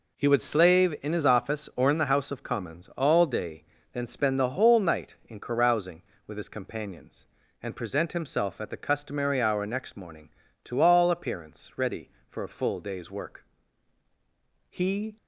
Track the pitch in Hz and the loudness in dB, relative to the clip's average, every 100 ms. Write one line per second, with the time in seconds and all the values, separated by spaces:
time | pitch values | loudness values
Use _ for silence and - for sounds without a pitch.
0 | _ _ 143 139 - 151 175 180 185 156 | _ _ 2 2 2 4 6 6 4 0
1 | 147 165 139 123 - 151 - - 131 160 | -2 2 4 4 2 -6 -4 2 2 4
2 | 135 139 - 139 - 113 87 82 - - | 2 0 0 -8 -4 -4 -4 -12 -14 0
3 | 139 170 165 117 87 78 _ _ _ 120 | 4 6 4 2 -2 -8 _ _ _ -8
4 | 123 - 139 135 127 143 226 233 185 107 | -8 -2 0 2 0 4 4 6 2 -2
5 | - - _ 107 - 117 120 117 92 82 | -6 -20 _ -12 -4 2 2 2 -2 -12
6 | _ _ - 104 - 107 92 110 104 85 | _ _ -10 -10 -8 -10 -8 -6 -6 -10
7 | 76 - _ _ _ _ 120 - 113 139 | -16 -20 _ _ _ _ -12 -8 -4 -2
8 | 165 175 156 127 101 - 110 110 - 143 | -2 -4 -4 -4 -4 -6 -10 -8 -4 -4
9 | - 147 143 135 113 104 104 127 - - | -4 -4 -2 0 0 0 -2 -6 -8 -12
10 | 87 78 78 _ _ _ - 123 170 175 | -12 -14 -20 _ _ _ -6 2 4 4
11 | 175 170 - 92 78 - - - 127 95 | 4 0 -4 -6 -8 -18 -16 -4 -4 -4
12 | - _ _ - 95 - 127 95 95 95 | -10 _ _ -10 -10 -2 -2 -2 -6 -8
13 | 85 101 90 - _ _ _ _ _ _ | -8 -10 -10 -14 _ _ _ _ _ _
14 | _ _ _ _ _ _ _ - 185 196 | _ _ _ _ _ _ _ -2 -2 -2
15 | 214 208 | -6 -10